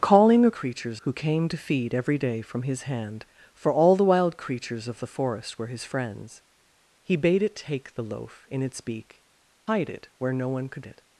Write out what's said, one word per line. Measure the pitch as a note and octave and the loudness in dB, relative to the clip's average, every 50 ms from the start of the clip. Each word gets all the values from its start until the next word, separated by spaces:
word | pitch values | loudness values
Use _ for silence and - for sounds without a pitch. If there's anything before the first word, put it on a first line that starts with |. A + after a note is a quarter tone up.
Calling | - - G3+ G3 G#3+ A3 A#3 A#3+ A#3+ | 6 8 8 8 8 8 8 8 6
a | A#3 | 4
creatures | - - - B2+ A#2+ - - A#2 A2+ A2 | 4 0 -6 -6 -6 -4 -8 -8 -8 -4
who | - C#3+ | -4 -4
came | B2 - D3 D#3 D#3 D#3+ E3 | -4 -2 -2 0 0 0 0
to | D#3+ E3+ | -2 -4
feed | D3+ - - D#3 C3 A#2+ A#2 A#2+ | -6 -2 -2 -2 0 0 0 -2
every | B2+ B2 - D3 C#3 | -2 0 0 0 0
day | C#3+ B2+ A#2 A2+ | 0 -2 -2 -4
from | A2 - - B2 | -8 -6 -6 -6
his | B2 C#3 C3+ B2+ - | -4 -4 -6 -6 -6
hand, | C3+ B2+ A#2 A2 G#2+ G#2+ G#2+ - _ _ _ - _ _ | -6 -6 -4 -6 -6 -10 -12 -14 _ _ _ -20 _ _
for | _ - D#3 | _ -2 0
all | C3 D3 E3 F3 F#3+ | 4 6 6 6 6
the | F#3+ G3 | 6 6
wild | F#3+ F3+ F3+ F3+ E3+ E3 | 4 6 4 4 0 -2
creatures | - - - C3 A#2+ - - A#2+ A2+ G#2 | -6 -8 -6 -6 -6 -6 -8 -8 -8 -6
of | B2 A#2 - | -8 -8 -8
the | B2+ | -10
forest | - - - C3+ B2+ A2 G2+ - - - | -10 -6 -4 -2 -2 -4 -6 -8 -12 -10
were | - A2+ | -10 -10
his | A#2 B2+ A#2 - | -8 -8 -12 -10
friends, | - - C3+ B2 A2+ G#2 G#2+ G#2 A2 - - _ _ _ _ _ _ _ _ _ _ _ _ | -6 -6 -4 -4 -6 -8 -12 -14 -16 -18 -20 _ _ _ _ _ _ _ _ _ _ _ _
he | _ - F#3 | _ -2 -2
bade | D#3 C#3 E3+ F3+ G3 | 2 2 2 2 2
it | G#3 G3+ - | 0 -2 -4
take | - - - D3 C3 _ - _ | -8 -8 -8 -8 -8 _ -10 _
the | - A#2 | -10 -8
loaf | G#2+ G#2+ A#2 A#2+ A#2 - - _ _ | -8 -8 -10 -10 -14 -16 -20 _ _
in | C3 C3+ | -4 -4
its | C3+ C3 - - | -4 -4 -6 -8
beak | _ B2 A2+ A2 - _ - _ _ _ _ _ _ _ _ _ _ | _ -8 -8 -8 -10 _ -20 _ _ _ _ _ _ _ _ _ _
hide | - A3 G#3 D3+ - | -2 -2 -2 -2 -4
it | - - - _ _ | -8 -14 -16 _ _
where | _ B2+ B2+ C3 | _ -4 -2 -2
no | C3 B2+ | -2 -2
one | B2+ C3+ C3 C3 C3+ | -4 -4 -4 -6 -8
could | - D3 C3 | -10 -14 -14
it. | - - _ _ _ _ | -16 -20 _ _ _ _